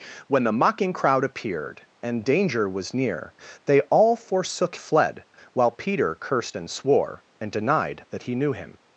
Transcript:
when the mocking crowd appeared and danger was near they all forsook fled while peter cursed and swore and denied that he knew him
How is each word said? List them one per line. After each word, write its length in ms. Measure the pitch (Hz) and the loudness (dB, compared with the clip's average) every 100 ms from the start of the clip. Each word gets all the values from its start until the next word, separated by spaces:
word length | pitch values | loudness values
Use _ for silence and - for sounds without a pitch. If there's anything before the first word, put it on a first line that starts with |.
| - - - | -18 -20 0
when 180 | 135 | 2
the 60 | 120 | 2
mocking 420 | 110 175 214 185 | 4 2 2 -2
crowd 300 | 170 151 135 | 2 2 2
appeared 640 | 127 - 117 82 71 - - _ | 0 -4 -6 -6 -8 -12 -20 _
and 240 | 120 120 | -6 -2
danger 420 | 107 160 196 120 101 | 2 2 2 0 -2
was 240 | 95 92 | -2 -6
near 440 | 127 127 82 - _ - - | -2 -2 -4 -8 _ -20 -8
they 160 | - 139 - | 2 2 4
all 240 | 156 220 | 4 4
forsook 600 | 233 - 185 180 - 180 - | 2 -2 -2 -2 -2 -4 -4
fled 460 | - 156 92 - - _ - | 0 2 2 -2 -20 _ -6
while 180 | 127 120 | 2 2
peter 420 | - - 196 92 | 0 -4 0 0
cursed 420 | 80 - 127 - | -2 -2 -2 -2
and 160 | 101 85 | -10 -10
swore 540 | - 131 123 71 - _ _ | -4 2 2 2 -8 _ _
and 100 | 107 | -6
denied 540 | 107 110 147 82 71 - | -4 0 0 -2 -8 -12
that 140 | 98 | -10
he 120 | - 123 | -6 -2
knew 160 | 147 | -2
him 260 | 110 67 - _ | -4 -10 -20 _